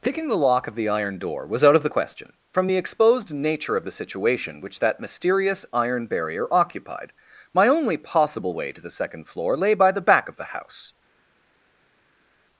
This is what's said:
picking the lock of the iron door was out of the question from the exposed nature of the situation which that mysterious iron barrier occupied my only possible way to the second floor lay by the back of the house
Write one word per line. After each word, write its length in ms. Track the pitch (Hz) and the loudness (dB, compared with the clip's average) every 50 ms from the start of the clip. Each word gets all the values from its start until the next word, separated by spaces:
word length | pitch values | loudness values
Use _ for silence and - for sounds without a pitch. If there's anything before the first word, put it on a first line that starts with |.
picking 280 | - 247 277 320 320 302 | -2 -2 -2 -2 -2 -2
the 80 | 233 | 0
lock 280 | 175 143 127 123 131 - | 2 4 4 4 2 0
of 80 | 120 104 | -4 -6
the 160 | 117 110 104 | -2 -2 0
iron 300 | 104 107 104 101 98 90 | 0 0 -2 -2 -4 -6
door 260 | 95 87 76 69 67 | -6 -6 -6 -6 -4
was 180 | 78 104 123 147 | -4 0 6 6
out 120 | 143 151 | 6 6
of 80 | 160 147 | 6 2
the 60 | |
question 440 | 151 - 123 73 - - - - - _ _ _ _ - | 2 0 0 -2 -2 -8 -16 -18 -20 _ _ _ _ -2
from 160 | 185 185 | 0 0
the 100 | 190 190 | 2 0
exposed 560 | 185 185 - - - 220 226 247 254 - 185 151 | 0 -2 -4 0 4 4 4 4 4 0 -6 -6
nature 440 | 143 143 156 160 147 - - 110 | -4 -2 -2 -2 -4 -4 -2 -2
of 80 | 95 82 | -2 -2
the 60 | 95 | -4
situation 680 | - - 92 - - 98 98 117 127 113 - - 76 73 | -8 -8 -10 -8 -6 0 0 0 0 0 -4 -10 -12 -12
which 180 | 85 98 - - | -12 -12 -6 0
that 220 | 120 110 - - | 0 0 0 -2
mysterious 640 | 113 101 - - - 180 190 196 190 196 196 190 - _ | -8 -8 -8 -2 0 0 0 2 0 -2 -2 -4 -6 _
iron 320 | - 123 117 120 127 123 117 | -2 -2 0 0 -2 -4 -4
barrier 420 | 107 - 87 80 80 80 92 123 - | -4 -4 -4 -2 -4 -4 -6 -4 0
occupied 640 | 160 180 170 - - - - - - - - - _ _ _ _ - - - _ | 2 2 2 0 -4 -14 -12 -12 -12 -12 -14 -16 _ _ _ _ -20 -20 -20 _
my 160 | - 185 202 | 2 4 4
only 300 | 240 285 330 302 226 165 | 6 4 2 2 0 -2
possible 560 | - - - - 165 151 147 - 117 92 92 | -2 -6 0 2 2 2 2 0 -4 -4 -4
way 200 | 85 80 73 69 | -4 -4 -6 -6
to 80 | 69 - | -8 -10
the 100 | 82 87 | -10 -10
second 360 | - - 95 85 - 82 78 | -6 -6 -6 -6 -6 -16 -16
floor 300 | - - 87 82 90 120 | -12 -8 -4 -2 0 0
lay 160 | 151 185 208 | 0 2 0
by 180 | 214 180 190 190 | 4 4 4 4
the 120 | 185 196 | 4 2
back 260 | 175 - 185 135 - | 4 4 4 4 4
of 80 | - 80 | -4 -14
the 160 | - - - | -14 -14 -10
house 440 | - - - - - - - - _ _ _ _ _ _ _ _ _ _ _ _ _ _ _ _ _ _ _ _ _ _ _ _ _ _ _ _ _ _ _ _ _ | -10 -12 -12 -10 -10 -10 -10 -10 _ _ _ _ _ _ _ _ _ _ _ _ _ _ _ _ _ _ _ _ _ _ _ _ _ _ _ _ _ _ _ _ _